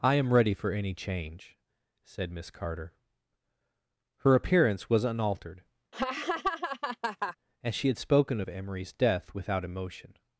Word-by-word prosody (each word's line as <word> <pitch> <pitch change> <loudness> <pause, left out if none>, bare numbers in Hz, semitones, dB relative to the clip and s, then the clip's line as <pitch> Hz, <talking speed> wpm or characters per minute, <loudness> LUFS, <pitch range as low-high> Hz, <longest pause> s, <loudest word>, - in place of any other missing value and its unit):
"I 130 +2 +6
am 130 -3 +3
ready 115 -5 +6
for - - -2
any 100 -2 -3
change," 90 -2 -7 0.4
said 90 -2 -7
Miss 85 0 -10
Carter. 80 -1 -8 1.2
Her 135 - +6
appearance 130 - +4
was 115 -1 +5
unaltered, 100 -7 -2 2.0
and 120 -4 -3
she 135 - +2
had 125 - -1
spoken 140 -6 +3
of 95 - -4
Emory's 95 -1 -8
death 90 0 +1
without 95 -1 -2
emotion. 90 -1 -9
100 Hz, 125 wpm, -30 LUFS, 90-120 Hz, 2.0 s, I